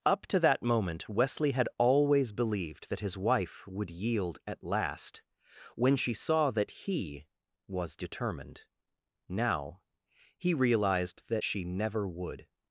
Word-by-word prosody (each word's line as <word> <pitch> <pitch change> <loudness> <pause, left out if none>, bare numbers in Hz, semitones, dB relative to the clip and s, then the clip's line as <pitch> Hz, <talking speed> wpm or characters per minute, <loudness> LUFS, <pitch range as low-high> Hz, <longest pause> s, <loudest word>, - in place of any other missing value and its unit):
Up 195 0 +3
to 190 - +3
that 160 -5 +4
moment 110 -9 0
Wesley 130 +7 +2
had 125 -2 +1
always 140 0 +5
believed 100 - -3
that 100 - -4
his 100 -2 -3
wife 95 -3 0
would 100 -1 -5
yield 95 -2 -2
at - - -8
last, - - -2 0.5
when 130 +3 +5
she 125 -3 0
saw 155 +5 +3
that 105 -4 -1
he 80 - -5 0.4
was 90 -3 -4
determined. - - -6 0.7
Now - - -1 0.6
he 180 -1 +1
realized 100 - +2
that 115 -2 0
she 100 -4 -1
never 105 +4 -2
would. 90 -1 -7
110 Hz, 135 wpm, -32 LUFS, 95-130 Hz, 0.7 s, always